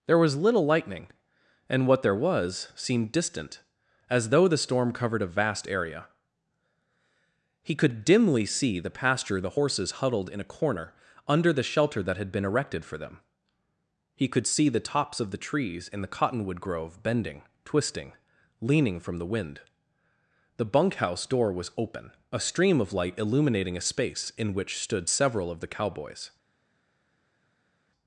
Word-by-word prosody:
There 165 - +6
was 160 -4 +5
little 210 +1 +4
lightning, 145 - 0 0.6
and 130 0 +2
what 130 0 +6
there 100 - +3
was 90 -2 -1
seemed 115 -4 -1
distant, 165 - -3 0.5
as 120 -2 +2
though 180 +10 +7
the 155 - +3
storm 125 -3 +1
covered 115 -2 -2
a 100 - -1
vast 105 +4 -1
area. - - -4 1.6
He 165 - -3
could 125 -8 +1
dimly 145 - +6
see 110 -5 0
the - - -7
pasture 130 -6 0
the 95 0 -7
horses 130 -10 0
huddled 120 -8 -1
in 100 - -10
a 100 - -10
corner - - -3 0.3
under 170 +4 +5
the 130 -6 0
shelter 150 -7 +1
that 95 +1 -3
had 100 -3 -7
been 100 -2 -2
erected 95 - -2
for - - -10
them; - - -14 1.0
he 135 - 0
could 130 - +1
see 150 -2 +4
the 110 -4 0
tops 145 +4 -2
of 110 -5 -4
the 105 - -9
trees 90 - -4
in 100 - -9
the 95 - -6
cottonwood 95 -7 -2
grove 85 +1 -7
bending, 110 -11 -2 0.2
twisting, - - -2 0.5
leaning 120 - +2
from 90 -2 -7
the 85 - -6
wind; 100 -9 -5 1.0
the 120 - -1
bunkhouse 140 - +1
door 120 -6 +1
was 90 -1 -7
open, 115 -3 -7 0.2
a - - -3
stream 175 -3 +3
of 105 - -2
light 90 +1 -3
illuminating 110 -6 +1
a 90 - -7
space - - -2
in 105 -3 -3
which 95 -1 -4
stood 85 -3 -2
several 110 -11 +2
of 85 - -11
the - - -9
cowboys. - - -7
115 Hz, 160 wpm, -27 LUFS, 95-140 Hz, 1.6 s, though